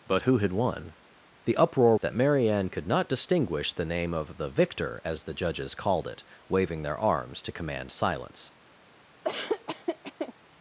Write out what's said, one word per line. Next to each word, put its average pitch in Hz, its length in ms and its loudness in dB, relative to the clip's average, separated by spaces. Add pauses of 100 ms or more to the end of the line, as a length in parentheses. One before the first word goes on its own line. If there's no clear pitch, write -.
But 95 160 2
who 131 160 6
had 98 140 2
won? 90 400 -2 (520)
The 117 120 2
uproar 120 440 6
that 67 140 -2
Marianne 113 540 4
could 78 160 -6
not 147 240 0
distinguish 110 640 0
the 82 120 -2
name 85 280 -2
of 78 240 -4
the 73 120 -4
victor 67 540 0
as 80 200 -4
the 78 100 -8
judges 73 420 -4
called 85 320 0
it, - 180 -12 (240)
waving 85 340 2
their 73 160 -4
arms 71 440 0
to - 100 -6
command 67 380 -6
silence. - 640 -4 (2000)